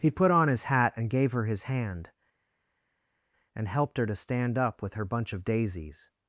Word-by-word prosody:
He 160 - +5
put 185 +5 +4
on 165 -2 +6
his 125 -6 +2
hat 125 -3 +3
and 115 -1 -4
gave 130 0 +3
her 120 -3 0
his 105 -3 -1
hand, 110 -10 -5 1.5
and 110 -2 -5
helped 145 +1 -1
her 120 - +2
to 105 - -3
stand 125 +3 -2
up 125 -4 0
with 100 0 -7
her 105 -1 -4
bunch 115 +1 -4
of 90 -2 -9
daisies. 95 -10 -3
115 Hz, 200 wpm, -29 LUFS, 105-130 Hz, 1.5 s, on